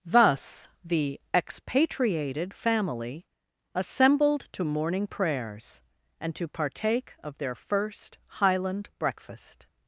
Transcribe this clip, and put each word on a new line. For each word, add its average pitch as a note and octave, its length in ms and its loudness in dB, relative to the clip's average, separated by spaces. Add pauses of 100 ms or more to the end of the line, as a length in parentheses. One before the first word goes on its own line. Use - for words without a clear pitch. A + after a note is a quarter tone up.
Thus F3 600 2 (160)
the D#3 380 -2 (120)
"expatriated" F3+ 1200 0
family D#3+ 760 -2 (480)
assembled C#4 760 4
to - 120 -4
morning D#3+ 420 0
prayers, B2+ 760 -4 (380)
and E3 160 -4
to E3+ 120 -4
partake G#3+ 680 -4 (100)
of D3 160 -10
their B2+ 180 -4
first - 600 -4 (100)
Highland F#3+ 680 0
breakfast. - 680 -6 (220)